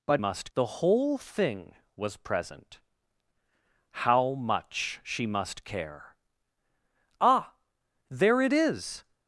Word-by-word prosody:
But 145 0 +3
must 100 -6 -5
the 130 - +2
whole 230 - +2
thing 125 - -4 0.2
was 105 0 -6
present. - - -6 1.3
"How 125 +2 +5
much 125 -4 -3
she 120 - -3
must 100 -3 -5
care!" - - -9 1.0
"Ah - - +5 0.5
there 210 - +4
it 265 +1 +3
is. 315 +1 +1
130 Hz, 105 wpm, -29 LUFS, -, 1.3 s, How